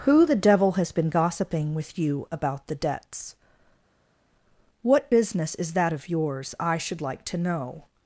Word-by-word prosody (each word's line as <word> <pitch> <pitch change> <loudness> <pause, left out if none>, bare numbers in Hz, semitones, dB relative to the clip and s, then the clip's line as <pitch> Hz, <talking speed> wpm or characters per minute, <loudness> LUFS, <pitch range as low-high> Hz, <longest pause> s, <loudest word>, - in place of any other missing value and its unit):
Who 300 +4 +8
the 295 -4 +3
devil 200 -1 +6
has 180 -3 -1
been 160 -1 0
gossiping 165 -2 0
with 155 0 -7
you 145 -5 -2
about 140 -4 -5
the 155 - -4
debts? - - -6 1.5
What 275 +1 +3
business 205 -9 +2
is 175 -2 -5
that 175 -3 +2
of 155 +1 -7
yours, 150 -5 -3
I 165 -1 0
should 165 +1 -5
like 135 -3 -7
to 180 - -5
know 170 -7 -4
165 Hz, 165 wpm, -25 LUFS, 155-190 Hz, 1.5 s, Who